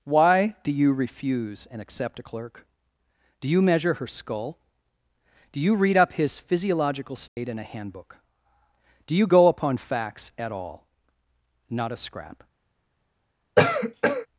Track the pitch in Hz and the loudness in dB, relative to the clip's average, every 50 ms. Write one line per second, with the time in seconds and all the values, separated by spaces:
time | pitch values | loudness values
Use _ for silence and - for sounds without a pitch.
0 | _ 143 147 151 160 175 185 185 202 214 214 _ _ 151 147 139 143 143 139 131 | _ 2 4 4 6 6 4 4 2 -2 -4 _ _ -4 0 2 2 2 2 0
1 | 131 117 - - 143 135 131 123 113 104 104 - - - 127 110 104 - - - | -4 -4 -6 -8 -4 -4 -4 -4 -4 -8 -10 -14 -16 -14 -14 -14 -12 -12 -8 -6
2 | 131 110 _ - 120 - - 113 117 117 _ - _ _ _ _ _ _ _ _ | -6 -8 _ -12 -16 -12 -12 -12 -12 -12 _ -20 _ _ _ _ _ _ _ _
3 | _ _ _ _ _ _ _ _ - 131 165 185 190 185 170 160 147 175 143 - | _ _ _ _ _ _ _ _ -2 0 2 4 4 4 4 2 2 -2 -4 -4
4 | 131 - - - - - 113 107 110 139 165 _ _ _ _ _ _ _ _ _ | -8 -10 -10 -14 -8 -8 -8 -8 -8 -10 -14 _ _ _ _ _ _ _ _ _
5 | _ _ _ _ _ _ _ _ _ _ - 143 147 196 220 202 196 196 196 185 | _ _ _ _ _ _ _ _ _ _ -6 -2 2 2 4 4 4 4 6 4
6 | 180 - - - 156 139 - - _ _ 180 170 185 202 180 160 147 143 139 139 | 4 4 2 -2 -2 -2 -2 -8 _ _ -2 0 0 0 0 2 0 -2 -2 -4
7 | 131 - 135 - - - _ 120 120 123 117 110 104 - - 113 104 98 92 92 | -8 -10 -12 -12 -12 -12 _ -8 -8 -6 -8 -8 -10 -10 -12 -10 -10 -10 -12 -14
8 | 90 _ - _ _ _ _ _ _ _ _ _ _ _ _ _ _ _ _ _ | -20 _ -20 _ _ _ _ _ _ _ _ _ _ _ _ _ _ _ _ _
9 | _ - 160 185 220 185 180 180 175 175 160 - - 143 131 117 - - 131 117 | _ -2 0 0 2 6 6 8 8 6 4 2 -2 -2 -2 -4 -4 -6 -6 -6
10 | 113 107 - - - - _ - 117 113 107 95 92 82 78 85 _ _ _ _ | -6 -8 -10 -14 -18 -16 _ -8 -8 -8 -6 -8 -10 -12 -14 -16 _ _ _ _
11 | _ _ _ _ _ _ _ _ _ _ _ _ _ _ 120 120 117 113 120 - | _ _ _ _ _ _ _ _ _ _ _ _ _ _ -6 -6 -6 -6 -8 -10
12 | - - - 95 78 78 - _ - _ _ _ _ _ _ _ _ _ _ _ | -12 -12 -14 -16 -16 -16 -20 _ -20 _ _ _ _ _ _ _ _ _ _ _
13 | _ _ _ _ _ _ _ _ _ _ _ - - 698 659 571 - 466 - - | _ _ _ _ _ _ _ _ _ _ _ 4 4 4 2 -2 -4 -6 -6 -2
14 | - 571 571 508 453 _ _ | -2 -2 -2 -2 -8 _ _